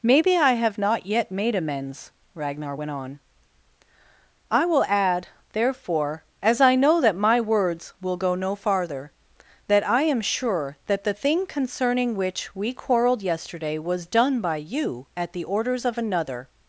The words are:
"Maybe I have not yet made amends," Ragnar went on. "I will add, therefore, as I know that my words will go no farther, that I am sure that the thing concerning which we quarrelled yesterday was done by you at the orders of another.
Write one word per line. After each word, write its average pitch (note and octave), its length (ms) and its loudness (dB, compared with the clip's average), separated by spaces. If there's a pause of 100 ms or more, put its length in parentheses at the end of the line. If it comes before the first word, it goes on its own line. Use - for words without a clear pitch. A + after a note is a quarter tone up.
"Maybe D4+ 320 4
I D4 180 4
have A3+ 260 0
not G3+ 260 0
yet A3 240 0
made G3+ 240 0
amends," C#3+ 560 -4 (240)
Ragnar D3 420 -6
went D3+ 180 -6
on. C#3 280 -8 (1300)
"I C4+ 160 2
will E4 200 2
add, F#3+ 420 0 (240)
therefore, E3 720 -2 (180)
as A#3 200 2
I C4 160 6
know D4+ 240 4
that G3+ 160 4
my A3 240 2
words G3+ 600 -2
will F#3 140 -2
go F3+ 220 0
no F#3+ 180 -4
farther, E3+ 560 -2 (560)
that G#3 180 4
I B3 180 2
am C#4 180 2
sure F3 560 -2 (100)
that G3+ 160 0
the G3+ 120 0
thing E4 320 0
concerning B3 680 0
which F#3 400 -4
we G#3+ 180 -2
quarrelled B3 500 2
yesterday D#3+ 540 -4
was E3+ 300 -2
done B3 340 2
by E3 160 -2
you D#3 600 -4
at F3 160 -4
the F3 140 -6
orders A3+ 400 -2
of A#3+ 120 0
another. E3 520 -2 (200)